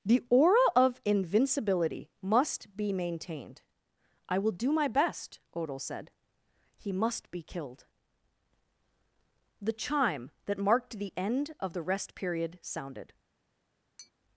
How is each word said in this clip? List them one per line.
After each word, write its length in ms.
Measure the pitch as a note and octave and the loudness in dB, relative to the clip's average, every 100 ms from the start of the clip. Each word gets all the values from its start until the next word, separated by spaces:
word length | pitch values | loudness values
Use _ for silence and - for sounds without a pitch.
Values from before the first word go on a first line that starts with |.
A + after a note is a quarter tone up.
The 200 | F#3+ A#3+ - | 4 2 6
aura 260 | B3 E4 A4 C5 | 6 6 6 6
of 240 | C4 B3+ B3 | 4 4 2
invincibility 1040 | G#3 G#3 E3+ G3+ C4+ - G3+ F#3 E3 C3+ - _ | 0 0 2 2 2 0 0 2 2 -2 -8 _
must 520 | F#3+ A3 D4+ - - | 2 2 2 -4 -10
be 160 | G3 G#3 | -6 -4
maintained." 680 | F#3 F3 E3 - D#3 G2+ C3 _ _ _ _ _ _ - | -2 -4 -6 -8 -10 -10 -18 _ _ _ _ _ _ -2
"I 120 | F#3 | 0
will 120 | G#3 | 0
do 200 | F3 B3 | 0 0
my 160 | D#4 C#4+ | 2 2
best," 520 | A#3 D#4+ - - - _ | 2 0 -2 -14 -18 _
Odal 240 | E3+ D#3 C3+ | -6 -6 -6
said. 320 | - B2 - _ _ _ _ _ _ | -6 -8 -10 _ _ _ _ _ _
"He 160 | _ G3+ | _ -6
must 380 | F#3+ A3+ - _ | -2 -2 -2 _
be 140 | F3+ | -12
killed." 420 | - F3+ C#3 B2+ _ _ _ _ _ _ _ _ _ _ _ _ _ _ _ _ _ _ | -8 -8 -8 -12 _ _ _ _ _ _ _ _ _ _ _ _ _ _ _ _ _ _
The 120 | G#3 | -6
chime 580 | A3 - C#4+ A3+ C#3+ B2+ _ | -4 -4 0 2 0 -8 _
that 120 | - G3+ | -6 -2
marked 400 | G3 A#3+ - G3+ | 2 2 0 -8
the 160 | G3 | -6
end 360 | - G3 B3+ D4 D#4 | -4 -2 -2 -4 -6
of 140 | F#3 | -6
the 100 | F3 | -4
rest 320 | D#3+ G3 - | -2 -4 -4
period 420 | - F#3 E3+ E3 F3 | -6 -4 -2 -4 -6
sounded. 500 | - D#3+ C#3 G#2+ - _ _ _ _ _ _ _ _ - - _ _ | -8 -8 -8 -12 -16 _ _ _ _ _ _ _ _ -20 -20 _ _